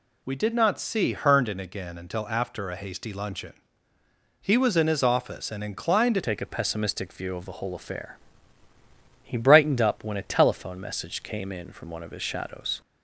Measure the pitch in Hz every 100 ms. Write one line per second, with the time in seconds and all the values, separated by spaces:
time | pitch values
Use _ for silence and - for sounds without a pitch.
0 | _ _ - 135 220 233 220 - - 220
1 | 160 104 151 139 113 95 92 101 90 85
2 | 87 113 107 113 120 - 95 90 98 90
3 | 110 98 104 92 85 - _ _ _ _
4 | _ _ _ _ - 233 254 170 160 156
5 | 127 123 - - - 104 104 101 - 196
6 | 240 196 - 104 - - 107 107 107 -
7 | 95 - 95 90 95 - 95 87 - 92
8 | - - - _ _ _ - _ _ -
9 | _ _ - 120 120 151 151 123 110 -
10 | 110 104 - - 143 - 95 92 98 -
11 | 82 - - 107 98 92 85 - 82 82
12 | 82 - - 95 - - - - _ _